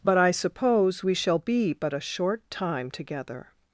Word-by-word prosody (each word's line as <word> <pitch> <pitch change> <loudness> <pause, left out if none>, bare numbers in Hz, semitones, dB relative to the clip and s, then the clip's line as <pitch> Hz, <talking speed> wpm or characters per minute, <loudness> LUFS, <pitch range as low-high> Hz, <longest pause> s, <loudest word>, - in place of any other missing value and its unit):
But 190 -1 +5
I 180 0 +7
suppose 190 0 +2
we 190 0 +2
shall 180 -2 +2
be 220 0 0
but 150 -1 -4
a 140 - -2
short 190 +8 -2
time 150 -10 -4
together. 135 -4 -10
180 Hz, 175 wpm, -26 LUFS, 150-190 Hz, -, I